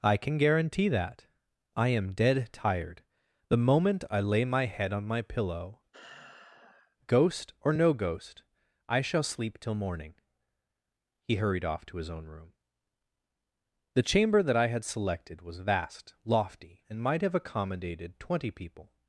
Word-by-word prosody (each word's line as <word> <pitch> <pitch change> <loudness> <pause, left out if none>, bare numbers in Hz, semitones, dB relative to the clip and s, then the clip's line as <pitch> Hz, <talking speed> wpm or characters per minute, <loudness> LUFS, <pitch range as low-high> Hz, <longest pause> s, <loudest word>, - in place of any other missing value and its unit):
"I 105 -1 +5
can 145 +9 -3
guarantee 160 +6 +4
that. - - -3 0.5
I 115 +2 +3
am 110 -6 +1
dead 115 +5 +2
tired; 90 -7 -3 0.5
the 120 - +5
moment 160 +11 +4
I 100 -1 0
lay 105 +4 +2
my 130 +1 +1
head 100 -2 -3
on 100 0 -3
my 115 +2 -2
pillow, 95 -4 -6 1.3
ghost 155 +9 +3
or 145 - +2
no 165 +1 +5
ghost, 95 - -6 0.5
I 120 +2 +3
shall 160 +4 +1
sleep 115 -6 -4
till 110 -2 -5
morning." 85 -6 -6 1.1
He 115 - 0
hurried 100 -3 0
off 80 0 -4
to - - -12
his 80 -1 -7
own 80 -1 -10
room. 80 +3 -19 1.4
The 125 - +4
chamber 210 - +5
that 130 -10 +2
I 120 0 +5
had 120 -1 -3
selected 90 -6 -5
was 85 0 -13
vast, 95 - -2
lofty, 105 -5 -2
and 110 +2 -8
might 155 +6 +1
have 195 -2 0
accommodated 90 - -5
twenty 165 -9 -3
people. 90 - -15
110 Hz, 150 wpm, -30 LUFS, 90-130 Hz, 1.4 s, I